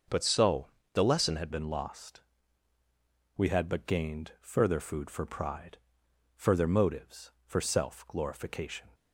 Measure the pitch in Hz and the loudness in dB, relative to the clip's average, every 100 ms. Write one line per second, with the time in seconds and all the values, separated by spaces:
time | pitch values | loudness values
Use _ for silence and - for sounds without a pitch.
0 | _ 95 - - 107 69 - _ _ - | _ -2 0 4 4 4 -4 _ _ 2
1 | 104 160 - 80 76 78 78 76 71 - | 4 4 0 -2 -4 -4 -4 -4 -6 -12
2 | - - _ _ _ _ _ _ _ _ | -20 -20 _ _ _ _ _ _ _ _
3 | _ _ _ - 92 90 85 87 - 90 | _ _ _ -2 2 2 0 -4 0 -2
4 | 80 78 82 - - - 120 80 - 76 | 0 -6 -12 -16 -4 2 2 2 -2 -8
5 | 73 - 76 - 76 71 80 - _ _ | -6 -8 -8 -6 -6 -6 -12 -20 _ _
6 | _ _ _ _ - 90 82 101 95 69 | _ _ _ _ 2 4 4 4 4 0
7 | - - - _ _ 92 - - 67 - | -12 -20 -20 _ _ -4 0 -2 -2 -10
8 | - 82 73 - - - 78 - - _ | -10 -6 -6 -6 -10 -8 -8 -10 -16 _
9 | _ | _